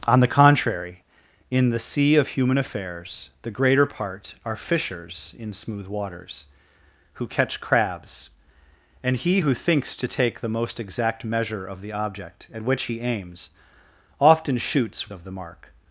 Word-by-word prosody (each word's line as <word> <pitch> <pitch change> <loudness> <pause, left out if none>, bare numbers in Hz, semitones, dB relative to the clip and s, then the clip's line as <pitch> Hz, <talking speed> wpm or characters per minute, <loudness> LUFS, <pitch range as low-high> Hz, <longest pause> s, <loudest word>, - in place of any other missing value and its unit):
On 125 +2 +7
the 125 - +6
contrary, 120 -11 +4 0.5
in 130 -1 +4
the 115 - 0
sea 145 +5 +3
of 145 -3 +4
human 130 0 +1
affairs, 95 - -6
the 115 - -6
greater 135 +5 +5
part 100 -5 -8
are 115 -1 -4
fishers 90 - -4
in 110 -3 -9
smooth 100 0 -7
waters, 95 -5 -8 0.7
who - - -6
catch - - -1
crabs; - - -1 0.7
and 130 0 +1
he 180 +8 +2
who 145 -6 +2
thinks 145 +2 0
to 125 - -1
take 125 -3 0
the 115 - -4
most 115 +2 -3
exact 115 +2 -3
measure 110 -3 -3
of 95 0 -11
the 105 +1 -9
object 100 -4 -7
at 110 -1 -9
which 130 +2 +1
he 115 0 -5
aims 100 -8 -5 0.7
often 155 -3 +6
shoots 120 -4 -1
of 90 -4 -14
the 95 - -13
mark. 90 -3 -13
115 Hz, 160 wpm, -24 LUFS, 95-130 Hz, 0.7 s, On